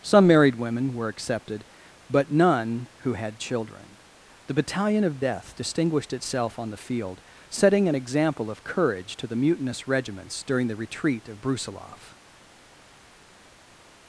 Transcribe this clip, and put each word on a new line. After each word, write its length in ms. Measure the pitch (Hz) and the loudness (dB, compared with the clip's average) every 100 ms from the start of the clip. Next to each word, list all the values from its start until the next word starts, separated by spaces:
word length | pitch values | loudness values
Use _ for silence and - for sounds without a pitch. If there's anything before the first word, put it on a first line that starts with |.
Some 240 | - 208 | 8 8
married 300 | 180 160 143 | 10 8 6
women 380 | 117 117 117 135 | 4 -4 -2 -2
were 160 | 120 110 | -2 -6
accepted, 540 | - - 113 - 107 - - - - - | -6 -4 -4 -4 -10 -10 -20 -20 -20 0
but 220 | 139 139 | 0 2
none 580 | 147 180 135 113 117 123 - | 4 4 4 -2 -6 -8 -8
who 140 | 135 | -6
had 260 | 101 110 110 | -4 -6 -8
children. 600 | - 120 110 95 - - - - - - - | -6 -4 -4 -12 -20 -20 -20 -20 -20 -20 -2
The 80 | |
Battalion 480 | 139 139 185 208 214 | -2 -2 -2 0 2
of 180 | 190 135 | 0 0
Death 360 | 131 95 - - | -4 -4 -10 -10
distinguished 560 | 123 - 165 151 - | -6 -2 0 0 -2
itself 440 | 127 - 131 117 - | -8 -4 -4 -4 -6
on 140 | 113 | -10
the 60 | 104 | -12
field, 440 | - 123 98 92 - - - | -6 -6 -4 -10 -18 -20 -12
setting 400 | - 196 202 190 | 4 4 6 4
an 80 | 139 | 0
example 520 | 123 139 156 143 110 | -2 0 0 -2 -6
of 140 | 107 | -6
courage 540 | - - 151 95 95 - | -6 0 0 0 -8 -10
to 100 | 120 | -6
the 80 | |
mutinous 520 | 117 143 170 131 113 - | 0 0 0 -2 -6 -2
regiments 560 | 135 120 98 87 - | -2 -2 -12 -12 -12
during 240 | - 127 123 | -2 -2 0
the 80 | 107 | -4
retreat 500 | 113 - 160 117 117 | -8 -2 -2 -2 -8
of 140 | 107 | -8
Brusilov. 760 | 131 127 - 101 - - - - - - - - - - - - - - - - - - - - - - | -4 -4 -6 -12 -16 -20 -20 -20 -20 -20 -20 -20 -20 -20 -20 -20 -20 -20 -20 -20 -20 -20 -20 -20 -20 -20